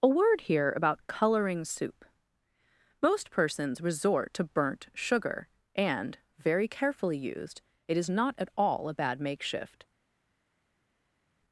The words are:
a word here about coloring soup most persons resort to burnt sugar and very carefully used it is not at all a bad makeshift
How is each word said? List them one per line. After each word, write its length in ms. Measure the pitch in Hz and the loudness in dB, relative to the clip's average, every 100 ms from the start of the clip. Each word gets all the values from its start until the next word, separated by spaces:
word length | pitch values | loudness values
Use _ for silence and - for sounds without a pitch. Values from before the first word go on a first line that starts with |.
a 40 | 254 | 6
word 340 | 285 427 427 | 6 4 4
here 320 | - 156 139 | 2 2 2
about 300 | - 160 147 | 2 0 0
coloring 580 | - - 220 220 196 170 | -8 0 2 4 0 -2
soup 420 | 160 - - - - _ _ _ _ _ _ _ _ _ | -6 -6 -6 -6 -20 _ _ _ _ _ _ _ _ _
most 300 | 294 403 - | 2 2 -2
persons 500 | - 156 - 143 123 | -2 0 -2 -6 -4
resort 520 | 170 151 196 160 104 | -4 0 0 0 -2
to 100 | - | -6
burnt 420 | 165 - 139 - - | -2 0 -2 -4 -16
sugar 560 | - - 240 - - - _ _ | -12 -2 -2 -2 -8 -12 _ _
and 420 | - 196 131 101 - _ - | -2 0 -2 -4 -10 _ -4
very 320 | 160 170 220 | 0 0 -2
carefully 480 | - 277 285 185 147 | -2 -2 0 -4 -2
used 440 | 123 - - - _ _ | -6 -8 -12 -14 _ _
it 120 | - 165 | -2 -2
is 120 | 170 | 0
not 240 | 190 254 - | 0 0 -2
at 100 | 190 - | -6 0
all 300 | 202 135 151 | 0 0 -4
a 60 | |
bad 260 | 156 135 127 | -2 -2 -2
makeshift 680 | 143 143 - - - _ - _ _ _ _ _ _ _ _ _ _ _ _ _ _ _ _ | -4 -4 -6 -6 -8 _ -20 _ _ _ _ _ _ _ _ _ _ _ _ _ _ _ _